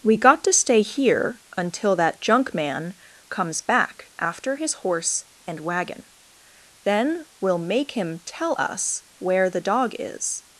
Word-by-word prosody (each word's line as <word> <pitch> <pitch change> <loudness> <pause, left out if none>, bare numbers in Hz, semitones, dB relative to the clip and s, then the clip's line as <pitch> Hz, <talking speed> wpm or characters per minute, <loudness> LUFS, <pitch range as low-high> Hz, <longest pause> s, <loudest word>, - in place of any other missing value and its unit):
"We 220 0 +5
got 265 - +7
to 390 - +3
stay 280 - +7
here 280 - 0
until 185 +2 0
that 165 -3 +1
junk 240 +1 +3
man 160 +3 -4 0.3
comes 170 -4 -3
back - - +1
after 175 +11 -3
his 315 +2 -1
horse 170 -3 -1 0.2
and 165 -3 -9
wagon. 175 +2 -4 0.8
Then 280 +11 0
we'll 185 -2 +1
make 235 +12 -2
him 170 -8 -5
tell 325 -3 -3
us - - -1
where 185 +1 +2
the 180 -1 -4
dog 230 +6 +1
is." - - -4
200 Hz, 145 wpm, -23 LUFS, 175-270 Hz, 0.8 s, got